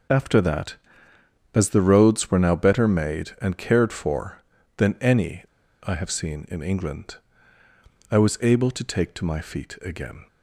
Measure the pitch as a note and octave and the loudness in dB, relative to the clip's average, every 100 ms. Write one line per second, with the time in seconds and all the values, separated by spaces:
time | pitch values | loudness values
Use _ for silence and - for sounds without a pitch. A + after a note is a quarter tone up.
0 | _ C3+ - A#2 F2 D2+ - - _ _ | _ -2 2 2 2 -4 -8 -16 _ _
1 | _ _ _ _ _ A#2 F#2+ G#2+ F#2 G2+ | _ _ _ _ _ 0 2 2 6 6
2 | A2 A2 - F#2 F2+ E2+ F#2+ G#2 A2+ F2+ | 6 4 0 2 2 2 2 2 2 0
3 | D2+ D#2 F2 - G2+ F2+ - A#2+ A2+ - | -2 -6 -10 -6 -6 -6 0 2 2 -2
4 | - C#2+ G2 - _ _ _ - G2+ - | -4 -4 -8 -18 _ _ _ 0 0 2
5 | B2+ B2 D#2+ E2+ _ _ _ _ - F2 | 0 0 0 -8 _ _ _ _ -8 -6
6 | F2+ - E2 D2+ - F2+ D#2 F#2+ E2 D#2 | -6 -6 -6 -8 -10 -8 -4 -4 -4 -10
7 | - - _ _ _ _ _ _ _ _ | -14 -20 _ _ _ _ _ _ _ _
8 | _ G#2+ G#2+ - A#2 B2 B2+ - B2 - | _ 2 2 2 2 2 2 -4 -6 -4
9 | E2+ - F2 D#2 - D2 - - F#2+ D#2 | -4 -4 -6 -6 -6 -12 -12 -14 -12 -10
10 | A#1+ - - _ | -12 -14 -20 _